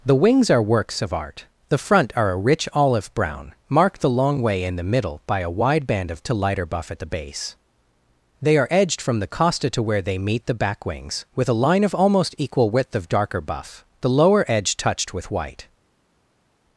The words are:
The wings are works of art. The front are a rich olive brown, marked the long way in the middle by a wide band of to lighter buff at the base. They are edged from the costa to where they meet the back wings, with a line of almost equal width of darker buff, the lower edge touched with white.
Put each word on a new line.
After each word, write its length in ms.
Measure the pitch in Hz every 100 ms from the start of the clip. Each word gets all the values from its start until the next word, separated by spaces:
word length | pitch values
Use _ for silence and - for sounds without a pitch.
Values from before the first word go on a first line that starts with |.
The 120 | 127
wings 340 | 135 196 269 220
are 140 | 131
works 400 | 104 117 - -
of 100 | -
art. 320 | 85 71 - - _ _
The 80 | 147
front 340 | - 196 127
are 160 | - 104
a 140 | 90
rich 220 | 107 156 -
olive 400 | 147 143 117 -
brown, 400 | - 82 69 71 - _
marked 320 | 139 185 -
the 80 | 147
long 320 | 127 135 143
way 220 | 117 98
in 120 | 90
the 140 | 87 87
middle 320 | 127 101 73 -
by 140 | 101
a 80 | 87
wide 360 | 90 123 156
band 240 | 131 104 85
of 160 | 82
to 120 | -
lighter 300 | 113 98 95
buff 260 | 82 85 -
at 80 | -
the 140 | 80
base. 440 | 87 71 - - - _ _ _ _ _ _ _ _
They 160 | 143 151
are 120 | 127
edged 320 | 180 190 -
from 180 | - 113
the 60 | 98
costa 420 | - 165 - 135
to 140 | -
where 180 | 110 104
they 160 | 95 92
meet 300 | 98 117 -
the 80 |
back 320 | 117 104 101 -
wings, 400 | 73 71 - - -
with 140 | 127
a 140 | 113
line 200 | 135 190
of 100 | 202
almost 400 | 170 196 196 165 -
equal 320 | - - 110
width 260 | 120 135 113
of 140 | 85
darker 320 | 104 104 95
buff, 420 | 78 73 - - _ _
the 80 | 131
lower 420 | 131 170 208 180
edge 280 | 113 98 -
touched 340 | 117 - -
with 180 | 92 -
white. 380 | 95 73 60 - _ _ _ _ _ _ _ _ _ _